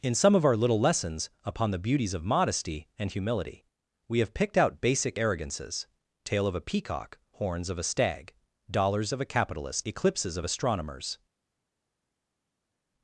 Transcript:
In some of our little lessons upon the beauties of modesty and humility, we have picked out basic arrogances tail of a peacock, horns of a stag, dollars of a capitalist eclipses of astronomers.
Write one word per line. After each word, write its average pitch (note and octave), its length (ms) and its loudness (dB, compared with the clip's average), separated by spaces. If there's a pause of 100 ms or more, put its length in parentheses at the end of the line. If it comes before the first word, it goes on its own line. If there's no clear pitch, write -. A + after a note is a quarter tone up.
In B2 120 0
some G3+ 180 6
of F#3 100 6
our B2+ 140 6
little A2+ 220 4
lessons F#2 500 0 (140)
upon A2 260 -2
the F#2+ 80 0
beauties G#2+ 380 0
of D#2+ 80 -4
modesty F#2+ 640 -2 (100)
and G2+ 140 -4
humility, G2 560 -4 (420)
we A#2 140 2
have G#2+ 120 0
picked G#3 240 0
out D3+ 240 4
basic B2+ 380 0
arrogances D#2+ 720 -2 (400)
tail G2+ 200 0
of F#2+ 80 0
a F2 60 -2
peacock, - 580 -6 (140)
horns F2 380 -4
of E2+ 80 -4
a F2 60 -4
stag, E2 500 0 (360)
dollars G#2 440 2
of B2+ 80 -4
a - 40 -2
capitalist D#2 640 -2
eclipses G#2 480 -2
of E2 100 -4
astronomers. D#2+ 760 -4 (1800)